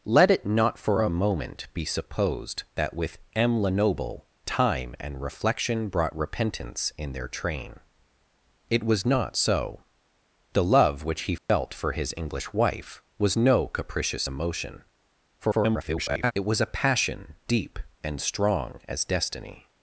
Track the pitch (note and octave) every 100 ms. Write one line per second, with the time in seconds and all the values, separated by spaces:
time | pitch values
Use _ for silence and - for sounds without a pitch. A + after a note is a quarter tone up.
0 | - B2 F#3 F#3+ G2 G#2+ A2+ - - G2
1 | F2+ E2+ G#2 F2 A1 - - - D#2 -
2 | - - G2 B1+ A1+ - - - D2+ E2
3 | E2 - - A2 A#2+ A#2 G2+ F#2+ G#2+ D#2
4 | B1 G#2+ _ _ - - B2 C2+ A#1+ -
5 | D2 C2+ C#2 - G#2+ - - A2+ A2 F2+
6 | D#2+ D#2 D#2 - A2 - A#1 - - -
7 | D2 C2 B1 - F2 D2+ - - _ _
8 | _ _ _ _ _ _ _ A#2 A2+ G#2+
9 | A2+ C3+ D#2 - - F2 A1 - _ _
10 | _ _ _ _ _ G2+ F2+ C3 F2 C#2+
11 | D2+ D#2+ - F2 - F#2+ B1+ - D#2 C#2+
12 | C#2+ - D#2 C2+ - G2+ A2+ - - -
13 | _ _ G2+ E2+ B2+ A2+ D2+ - - -
14 | D2+ - C#2 C2+ E2+ E2 - - _ _
15 | _ _ _ _ A2 A2 A2 G#2+ - D#2+
16 | - - B2+ - G2 G#2 A2 - C#3 B2
17 | - G2+ G2 - - A#2+ - - - _
18 | D2+ C#2+ - - G2+ F2+ A#1 - - -
19 | - F2+ - C2 G#1 G1+ _ _